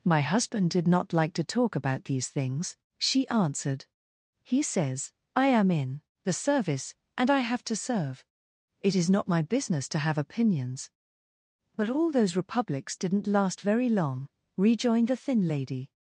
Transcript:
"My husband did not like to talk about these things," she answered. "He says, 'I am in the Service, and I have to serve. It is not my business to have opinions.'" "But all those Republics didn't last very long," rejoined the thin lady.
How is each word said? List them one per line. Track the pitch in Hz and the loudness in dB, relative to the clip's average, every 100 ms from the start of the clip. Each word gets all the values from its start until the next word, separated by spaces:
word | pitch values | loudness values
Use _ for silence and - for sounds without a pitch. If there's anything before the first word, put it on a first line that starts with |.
"My | 180 156 | 2 2
husband | 139 208 - 214 175 | 2 -2 -2 -2 0
did | 185 165 | 2 2
not | 180 180 | 2 2
like | 165 156 | 0 0
to | - | -2
talk | 156 240 247 147 | -4 0 0 0
about | 135 131 - | -2 -4 -4
these | 135 - | -4 -4
things," | 147 131 135 180 - _ _ | -4 -4 -4 -6 -10 _ _
she | - 262 262 | -2 0 0
answered. | 233 165 139 143 135 - _ _ _ _ _ | 0 0 -2 -4 -6 -8 _ _ _ _ _
"He | - 254 | -2 0
says, | 302 202 139 131 - _ _ - | 0 -2 -2 -4 -10 _ _ 0
'I | 269 | 4
am | 240 190 | 4 4
in | 165 127 139 _ _ | 2 -2 -6 _ _
the | 190 | -4
Service, | 165 - 285 185 139 - - _ - | -2 0 0 0 -4 -6 -18 _ -2
and | 254 | 2
I | 277 | 2
have | 233 240 - | 0 -4 -4
to | 220 | -6
serve. | - 233 143 131 _ _ _ _ _ _ | -2 -2 -2 -6 _ _ _ _ _ _
It | 202 185 | 0 2
is | 170 | 4
not | 196 - | 2 2
my | 170 | 0
business | 156 262 - 156 - | 0 -2 -2 -4 -2
to | 165 | -2
have | 151 156 | 0 -2
opinions.'" | 143 - 233 160 127 131 - _ _ _ _ _ _ _ _ - | -4 0 2 2 -2 -8 -14 _ _ _ _ _ _ _ _ -4
"But | 214 | -2
all | 269 330 | 0 2
those | 277 202 180 | 2 2 0
Republics | - 226 247 139 - - | -2 -4 -2 -4 -6 -6
didn't | 185 202 208 | 0 0 2
last | 202 190 - | 2 0 -2
very | 202 220 254 | -2 0 2
long," | 208 151 131 139 _ _ - | 0 0 -4 -8 _ _ 2
rejoined | 202 233 240 226 233 | 2 4 2 2 2
the | 254 | -2
thin | - 240 170 | 0 0 0
lady. | 147 131 131 135 _ | -2 -4 -6 -8 _